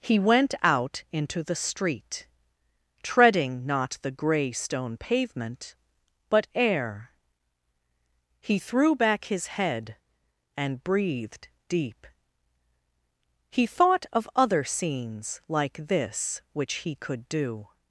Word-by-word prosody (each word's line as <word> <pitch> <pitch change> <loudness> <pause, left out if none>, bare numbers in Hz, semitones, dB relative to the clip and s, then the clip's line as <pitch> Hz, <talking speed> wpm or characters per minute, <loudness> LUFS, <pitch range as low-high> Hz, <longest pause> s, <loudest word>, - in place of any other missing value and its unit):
He 230 -3 +3
went 235 +7 +5
out 140 -6 +3
into 160 +2 -3
the 175 +3 -3
street 160 - -3 0.8
treading 165 - +5
not 135 -2 -1
the 135 - -3
grey 150 -1 0
stone 120 +1 -4
pavement 130 - -4 0.5
but 215 0 +5
air. 125 - 0 1.3
He 205 -2 0
threw 285 - +3
back 220 -5 +3
his 195 -6 -3
head 115 - -3 0.6
and 135 -2 -4
breathed 175 - -2 0.2
deep. 160 - -3 1.4
He 250 -2 +2
thought 355 +9 +4
of 230 -1 0
other 255 - +4
scenes 120 - -4
like 150 -3 -1
this 160 +1 -2
which 145 +4 -4
he 165 -4 -4
could 125 -3 -8
do. 120 -10 -4
155 Hz, 110 wpm, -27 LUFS, 130-210 Hz, 1.4 s, went